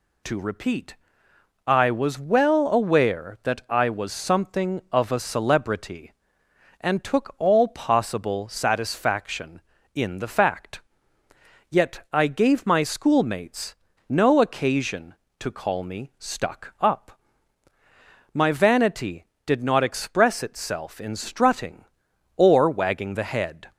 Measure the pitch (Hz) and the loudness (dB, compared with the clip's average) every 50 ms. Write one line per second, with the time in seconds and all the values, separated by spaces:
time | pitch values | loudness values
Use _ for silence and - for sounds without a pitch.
0 | _ _ _ _ _ - 117 101 92 104 98 _ - 254 247 151 - - - _ | _ _ _ _ _ -8 -8 -6 -6 -8 -8 _ -4 -4 -4 -4 -8 -12 -20 _
1 | _ _ _ _ _ _ _ _ _ _ _ _ _ 131 135 127 127 123 117 110 | _ _ _ _ _ _ _ _ _ _ _ _ _ 2 4 4 4 2 2 0
2 | 135 147 135 135 139 151 214 247 285 294 311 311 294 - - 240 220 180 165 156 | -2 -4 -4 -6 -4 0 2 2 4 4 2 2 2 2 0 0 2 2 2 4
3 | 131 113 92 82 78 92 107 _ _ 127 123 - _ - 117 120 123 120 110 101 | 4 2 0 -4 -8 -14 -16 _ _ -4 -4 -4 _ -2 0 0 0 0 -2 -4
4 | 101 98 - - - - 185 190 190 - - 190 190 185 185 180 _ _ - 127 | -6 -6 -8 -10 -2 0 0 0 0 -4 -4 -4 -4 -4 -6 -8 _ _ 0 0
5 | 120 - 127 120 - - - 120 110 120 147 151 117 113 107 98 - - 92 82 | 0 0 -4 -6 -6 -4 -4 -2 2 2 2 2 2 -2 -6 -6 -6 -14 -14 -16
6 | 76 - _ _ _ _ _ _ _ _ _ _ _ _ _ _ - 175 190 190 | -16 -20 _ _ _ _ _ _ _ _ _ _ _ _ _ _ -4 -2 -2 -2
7 | - - - 277 - - - _ 160 180 208 220 240 226 - - - - 117 113 | -2 -2 -2 -2 -2 -4 -10 _ 2 4 6 6 4 2 -2 -10 0 2 2 2
8 | 113 - - 110 98 107 98 101 101 110 - - - 110 110 107 113 - - - | 2 0 -8 -6 -4 -4 -4 -4 -6 -8 -8 -2 0 0 0 0 -2 -8 -8 -2
9 | - 120 101 101 - - - - 90 80 82 87 _ _ _ _ _ _ _ 147 | 0 0 0 0 -6 -10 -10 -10 -10 -14 -16 -20 _ _ _ _ _ _ _ -6
10 | 123 95 90 95 113 117 - - 202 147 95 - - _ - - _ _ _ _ | -4 -4 -4 -8 -8 -2 2 2 2 2 0 -6 -16 _ -20 -20 _ _ _ _
11 | _ _ _ _ _ _ _ _ _ _ _ _ _ _ 151 180 170 - - - | _ _ _ _ _ _ _ _ _ _ _ _ _ _ 0 0 0 0 -4 -20
12 | - _ - 151 156 147 139 - 220 254 285 247 - 202 175 160 156 - - - | -14 _ 0 0 0 0 2 2 2 2 2 2 2 0 0 0 0 -2 -6 -2
13 | - - - 277 - 117 101 87 85 80 - - - - - _ _ _ _ _ | 2 2 4 4 2 0 -4 -8 -10 -14 -14 -14 -14 -14 -16 _ _ _ _ _
14 | _ _ 127 160 208 247 294 294 233 - - - 143 135 131 139 127 - - 87 | _ _ 0 2 4 4 6 4 2 0 -2 -4 -2 0 0 0 -2 -4 -8 -10
15 | 82 85 - _ _ _ _ _ - 131 - - - 101 92 92 90 90 92 101 | -12 -18 -20 _ _ _ _ _ -10 -10 -10 -6 -4 -4 -4 -4 -6 -8 -10 -10
16 | 127 - _ _ - - - - - - - _ - - _ _ - 214 156 - | -12 -14 _ _ -14 -12 -6 -6 -6 -6 -6 _ -20 -20 _ _ 0 0 0 -2
17 | _ - - _ _ _ _ _ _ _ _ _ _ _ _ _ _ _ _ _ | _ -20 -20 _ _ _ _ _ _ _ _ _ _ _ _ _ _ _ _ _
18 | _ _ _ _ _ _ _ 143 156 156 151 135 196 208 240 254 233 208 - - | _ _ _ _ _ _ _ 0 0 0 2 4 4 4 6 4 2 2 0 -4
19 | 131 98 85 82 _ _ _ _ _ - 143 120 123 131 131 135 131 123 - - | -8 -8 -10 -12 _ _ _ _ _ -2 -2 0 2 2 2 2 2 0 -4 -8
20 | - - _ 180 220 247 - - - 110 _ - - - 92 82 80 - - - | -12 -6 _ 4 4 4 4 -4 -10 -10 _ -14 -8 -8 -8 -8 -8 -12 -14 -10
21 | 104 107 110 - - - - - 247 254 247 - 123 82 82 - _ _ _ _ | -8 -8 -8 -8 -10 -12 -2 2 2 2 2 0 -8 -12 -12 -18 _ _ _ _
22 | _ _ _ _ _ _ _ - 180 190 160 127 139 165 143 101 92 92 98 - | _ _ _ _ _ _ _ 4 6 6 6 6 4 2 0 0 -2 -2 -2 -4
23 | 101 98 98 110 104 - - 120 95 80 78 80 - - _ | -6 -6 -6 -6 -6 -4 -4 -4 -4 -4 -8 -16 -20 -20 _